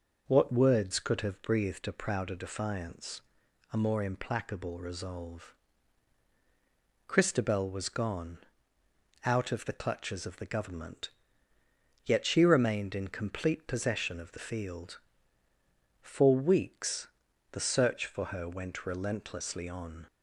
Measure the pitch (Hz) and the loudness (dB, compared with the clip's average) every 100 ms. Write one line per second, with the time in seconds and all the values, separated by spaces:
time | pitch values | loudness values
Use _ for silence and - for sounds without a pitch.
0 | _ _ - 135 - 123 131 117 98 - | _ _ 4 4 6 6 6 6 2 -4
1 | - 113 107 95 - 113 98 90 - - | -2 0 -2 -4 0 0 0 -4 -8 -6
2 | - 98 92 90 95 - 107 98 82 - | -4 -2 -4 -8 -8 -6 -4 -4 -8 -10
3 | - - _ _ _ _ _ 110 110 110 | -12 -14 _ _ _ _ _ 0 0 0
4 | 101 92 - 117 - 92 87 87 87 87 | -2 -4 -4 -4 -4 -8 -6 -8 -8 -8
5 | 92 90 85 85 - _ _ _ _ _ | -8 -8 -10 -12 -18 _ _ _ _ _
6 | _ _ _ _ _ _ _ _ _ _ | _ _ _ _ _ _ _ _ _ _
7 | - - 185 - 113 104 95 95 - - | 2 4 4 2 2 0 0 -4 -6 -4
8 | 117 92 82 85 - _ _ _ _ _ | -2 -4 -8 -12 -18 _ _ _ _ _
9 | _ _ 127 123 - 113 - - - - | _ _ 0 0 0 -4 -6 -4 -4 -4
10 | - 95 95 - 101 113 104 87 80 - | -6 -8 -8 -10 -6 -4 -4 -10 -10 -12
11 | - _ _ _ _ _ _ _ _ _ | -14 _ _ _ _ _ _ _ _ _
12 | - 117 - 160 175 147 117 104 101 98 | 2 2 4 6 8 8 6 2 -2 -4
13 | 95 - 104 - 160 160 - 120 127 104 | -4 -4 -6 0 0 0 -4 -2 0 0
14 | - 85 85 - - 113 98 87 87 - | -4 -6 -10 -14 -8 -6 -6 -8 -12 -18
15 | _ _ _ _ _ _ _ _ _ _ | _ _ _ _ _ _ _ _ _ _
16 | - - 139 131 143 185 - _ - - | -20 6 6 6 4 2 2 _ -8 -8
17 | - _ _ _ _ 101 - - 123 - | -10 _ _ _ _ -6 0 4 4 2
18 | - - 90 95 87 92 92 - 92 90 | -8 -6 -6 -4 -6 -6 -8 -6 -6 -4
19 | 101 107 - - - 92 87 90 85 80 | -2 -4 -6 -10 -8 -8 -8 -8 -10 -12
20 | 78 _ | -16 _